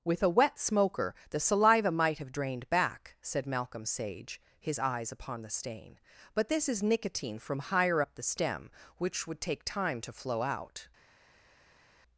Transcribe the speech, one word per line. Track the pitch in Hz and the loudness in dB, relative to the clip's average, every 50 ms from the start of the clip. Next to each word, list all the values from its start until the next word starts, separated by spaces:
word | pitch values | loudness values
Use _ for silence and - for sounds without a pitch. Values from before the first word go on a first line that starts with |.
| _ | _
"With | 170 170 - 208 | 0 2 4 4
a | 180 | 4
wet | 170 220 269 294 - | 6 6 4 4 2
smoker | - - - 214 208 202 196 - - 104 90 - - - - | -4 -4 0 4 4 2 2 2 -2 -4 -4 -4 -10 -12 -6
the | - 151 | -4 -2
saliva | - - 208 202 214 220 226 226 208 190 | 2 2 4 6 6 6 6 6 4 2
might | 165 165 160 160 151 | 2 4 2 2 0
have | - 143 127 | -2 -8 -8
drained | 131 143 139 135 131 123 120 _ | -4 -4 -2 -2 -4 -6 -2 _
back," | 165 180 170 117 - - _ - - _ | 2 2 2 2 -2 -8 _ -20 -20 _
said | - - - 147 131 | -12 -4 -4 -2 -2
Malcolm | 139 135 127 123 - - 117 110 | 0 -2 -2 -2 -4 -8 -8 -6
Sage, | - - - 117 104 90 98 117 - - - _ _ _ _ | -6 -4 -4 -4 -6 -6 -8 -10 -12 -14 -14 _ _ _ _
his | - 160 147 - | -6 -4 -2 0
eyes | 135 135 127 120 117 - | 0 0 0 -2 -4 -6
upon | 123 - - - 123 117 | -8 -10 -8 -8 -8 -8
the | 110 107 | -8 -8
stain, | - - - 127 110 104 - - - - _ - - - - - _ | -8 -8 -6 -8 -10 -10 -12 -18 -20 -20 _ -20 -20 -20 -20 -4 _
"but | 214 220 | -2 0
this | - 311 320 285 | 2 0 0 0
is | - 240 196 | 0 -2 0
nicotine | 202 208 226 226 - 185 - - - 120 107 | 2 2 2 2 0 -4 -4 -4 -6 -4 -6
from | 113 - - 143 139 | -8 -4 -4 -4 -4
higher | - - 196 185 180 180 175 156 | -2 0 2 4 4 4 4 2
up | 143 - _ | 2 0 _
the | - | -8
stem, | 123 - - - 170 139 104 69 - - - - - - - _ | -6 -6 -2 0 0 0 0 -4 -8 -14 -20 -20 -20 -20 -8 _
which | 175 180 - - - | -4 -4 -2 -4 -6
would | 160 160 - | -6 -8 -6
take | - 170 151 - _ | -4 -4 -4 -4 _
time | - - 202 190 170 135 117 | -8 -4 -2 -2 -2 -2 -4
to | - - | -6 -10
flow | 110 - - 131 120 110 | -12 -8 -4 -2 0 0
out. | 120 139 127 - - - _ - - - _ _ - _ _ _ - _ _ _ _ _ _ _ _ _ _ _ _ _ _ _ _ _ _ | 0 0 -2 -4 -6 -10 _ -18 -18 -18 _ _ -20 _ _ _ -20 _ _ _ _ _ _ _ _ _ _ _ _ _ _ _ _ _ _